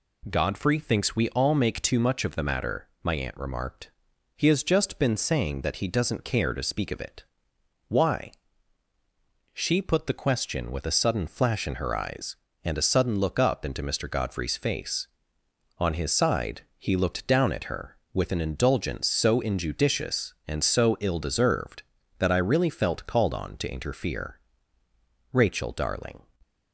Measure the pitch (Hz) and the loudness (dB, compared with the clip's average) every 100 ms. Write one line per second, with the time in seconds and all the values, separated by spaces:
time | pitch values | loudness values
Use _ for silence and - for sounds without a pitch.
0 | _ _ 104 87 85 104 147 151 - 110 | _ _ -4 0 0 2 0 0 2 2
1 | - - 117 123 135 151 117 - - 120 | 2 0 0 2 2 4 2 0 0 2
2 | 117 131 92 - 71 65 60 52 - _ | 2 0 -2 -2 -2 -2 -4 -6 -12 _
3 | 90 78 64 - 69 62 65 _ - _ | -4 -2 -4 -6 -6 -4 -6 _ -20 _
4 | _ _ _ _ 147 147 - 185 - - | _ _ _ _ 4 4 4 2 2 0
5 | 131 107 - 160 82 69 67 - 95 110 | 0 0 0 0 0 -2 -4 -2 -2 0
6 | 120 110 - 123 76 60 - - 101 - | 0 -4 -2 0 0 -2 -4 -4 -4 -6
7 | - - _ _ _ _ _ _ _ 175 | -8 -14 _ _ _ _ _ _ _ 2
8 | 160 117 - _ _ _ _ _ _ _ | 2 0 -6 _ _ _ _ _ _ _
9 | _ _ _ _ _ - - 175 - 160 | _ _ _ _ _ -8 0 0 2 0
10 | - - - 123 - 65 58 67 80 - | 0 -2 0 0 -2 -6 -4 -4 -2 2
11 | 117 113 80 - 123 107 - 67 62 53 | 2 0 -4 0 0 0 -4 -4 -4 -4
12 | 50 - - - _ _ 85 76 - 131 | -6 -8 -12 -14 _ _ -4 -2 2 2
13 | 123 101 95 - 120 - 71 65 71 - | 2 2 0 2 0 0 -6 -4 -4 -6
14 | 71 67 65 - 62 - 117 71 - - | -4 -4 -2 -4 -4 -4 -4 -6 -6 -6
15 | - _ _ _ _ _ _ _ 85 78 | -8 _ _ _ _ _ _ _ -2 0
16 | 76 - 165 87 57 - - _ - 92 | -2 2 2 0 -2 -8 -16 _ 0 2
17 | 90 - - 131 120 58 - 50 - _ | 2 -2 0 2 2 -2 -6 -10 -10 _
18 | _ 92 87 87 80 76 123 131 - 58 | _ -2 0 0 -2 2 4 4 -2 -4
19 | - - 113 117 110 95 82 - 139 - | -4 2 2 2 0 -2 -2 0 0 0
20 | - - - _ - 76 - - 117 110 | -4 -6 -8 _ -6 -2 0 4 4 4
21 | 101 85 76 - 120 55 50 - _ _ | 0 0 -2 2 2 2 -4 -16 _ _
22 | _ _ 92 90 92 156 175 - - 82 | _ _ 2 4 4 2 2 0 0 0
23 | - 117 95 52 50 50 - 64 69 - | 0 2 2 0 -8 -8 -6 -6 -8 -4
24 | 90 58 50 - _ _ _ _ _ _ | -4 -4 -6 -12 _ _ _ _ _ _
25 | _ _ _ 127 110 - 58 - 62 - | _ _ _ 4 4 2 -6 -2 -4 -4
26 | - - _ _ _ _ _ | -10 -16 _ _ _ _ _